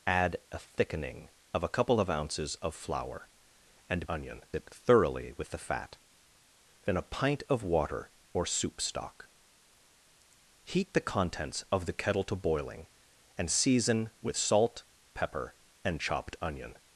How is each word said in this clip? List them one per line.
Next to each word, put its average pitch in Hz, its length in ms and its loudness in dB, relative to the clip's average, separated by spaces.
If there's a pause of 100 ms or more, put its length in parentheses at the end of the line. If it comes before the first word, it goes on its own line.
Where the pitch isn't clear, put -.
Add 90 300 4 (140)
a - 60 -8
thickening - 720 -4 (240)
of 85 100 0
a 85 60 -2
couple 120 300 4
of 95 100 2
ounces 76 520 -2
of 80 120 -2
flour, 64 540 -6 (640)
and 90 200 -2
onion 69 460 -8
it - 160 -6
thoroughly 67 680 4
with - 140 -8
the - 60 -8
fat; - 380 -6 (920)
then 95 120 2
a - 120 -4
pint 139 380 0
of 117 160 0
water 76 460 0 (240)
or 87 120 2
soup - 360 -4
stock. - 480 -8 (1400)
Heat - 280 -2
the - 80 4
contents 82 680 -2
of 92 140 2
the - 80 -2
kettle 98 320 0
to 107 100 -2
boiling, 80 520 -2 (500)
and 87 120 -2
season 117 600 2 (120)
with - 160 -4
salt, - 500 2 (280)
pepper, - 400 -4 (320)
and 87 160 0
chopped - 400 -4
onion. 67 380 -6 (160)